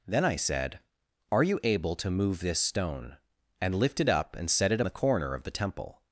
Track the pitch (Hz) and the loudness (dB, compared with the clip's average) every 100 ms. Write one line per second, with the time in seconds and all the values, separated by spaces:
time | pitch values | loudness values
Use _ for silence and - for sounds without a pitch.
0 | - 113 175 - - 69 65 - _ _ | 0 0 2 0 -2 -2 -2 -8 _ _
1 | _ _ _ 104 170 202 117 101 82 85 | _ _ _ 2 2 2 2 0 0 -2
2 | 98 92 101 90 90 82 - 104 90 67 | -2 0 0 0 -2 0 0 0 -2 -4
3 | 60 71 _ _ _ _ 92 95 135 - | -10 -16 _ _ _ _ -2 2 0 2
4 | 156 80 78 - 82 - 98 110 123 - | 2 2 0 -6 -2 2 2 2 0 0
5 | 135 110 69 67 92 - 101 - - - | 0 2 0 -4 -6 -4 -4 -4 -12 -14
6 | _ | _